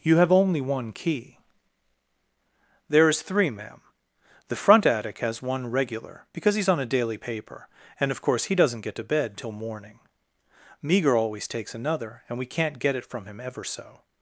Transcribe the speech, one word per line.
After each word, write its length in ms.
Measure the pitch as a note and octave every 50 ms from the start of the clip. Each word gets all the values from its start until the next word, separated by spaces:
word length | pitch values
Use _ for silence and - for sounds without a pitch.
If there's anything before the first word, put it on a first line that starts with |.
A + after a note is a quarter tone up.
| _
"You 140 | D#3 D#3+
have 140 | E3 F3 D#3+
only 300 | F3+ F#3 G3 F#3+ F3 D3+
one 320 | C3 C3+ C#3 C3 A#2+ A2 G#2
key." 440 | - - E3+ D#3 B2 - - _ _ _ _ _ _ _ _ _ _ _ _ _ _ _ _ _ _ _ _ _ _ _ _ _ _ _ _ _ _ _ _
"There 180 | D3 D3+ D#3+
is 140 | D#3+ D3+ -
three, 300 | - - F#3 G3+ G3 D3
Ma'am. 300 | A2+ G2+ G#2+ - - - _ _ _ _ _ _ _ _ _ _ _ _ _
The 80 | _ A#2+
front 320 | - - - G#3 A3+ -
attic 320 | D3+ A#2 A2 G#2+ A2 - -
has 240 | B2+ A2+ A2+ - B2+
one 260 | B2+ C3 C3 B2+ A#2+
regular 560 | A#2 C3 C#3 A2 A2 A2+ - F2+ F2+ - - _ -
because 220 | E3 - G#3 G#3
he's 140 | G#3+ G3 G3
on 100 | F3+ D3+
a 80 | C3
daily 320 | A#2 C3+ B2+ A#2+ A2+ A2
paper, 500 | G2+ - - A#2 G#2+ - - - - - _ _ _ - - - _
and 100 | C#3+ C3+
of 120 | B2+ -
course 240 | - D3 B2+ A#2 -
he 100 | - F#3+
doesn't 320 | F3 E3 B2+ A#2 A2+ G2
get 80 | A2+ -
to 80 | - G#2
bed 340 | - D3+ D#3 C3+ A2 G2+
till 140 | - - A#2
morning. 480 | G#2+ G#2+ A2 A2+ A2 G#2+ G2+ G#2+ A2 _ _ _ _ _ _ _ _ _ _ _ _ _ - - - _
Meager 360 | - C#3+ F3 G3+ E3 C#3+ B2
always 320 | A2+ A2+ A2 G#2+ G#2 - -
takes 260 | - A#2 G#2+ - -
another, 480 | A#2 A#2+ D3 E3 D3+ A#2+ A2 A#2+ - _ _
and 100 | A#2+ A#2+
we 60 | C3
can't 340 | B2 - - D#3+ D3+ C#3+ B2
get 160 | - C#3 C3
it 100 | B2+ -
from 200 | _ - A#2 F#2+
him 160 | G#2+ G#2 G#2+
ever 240 | B2+ B2+ - A2+ F#2+
so." 380 | - - - G#2+ G#2 A2 _ _ _ _ _